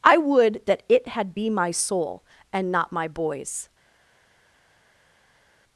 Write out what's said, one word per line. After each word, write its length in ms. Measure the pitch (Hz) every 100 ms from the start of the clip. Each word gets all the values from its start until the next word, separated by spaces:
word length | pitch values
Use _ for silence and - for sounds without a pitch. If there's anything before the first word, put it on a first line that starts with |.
I 140 | - 320
would 440 | 285 277 226 214
that 180 | - 190 -
it 180 | 233 247
had 260 | 233 196
be 160 | 196 220
my 220 | 208 175
soul 520 | 165 - 190 151 90 _ _ _
and 200 | 190 185
not 200 | 180 160
my 160 | 175 160
boy's! 640 | 156 156 143 - - - _ _ _ _ _ _ _ _ _ _ _ _ _ _ _ _ _ _ _ _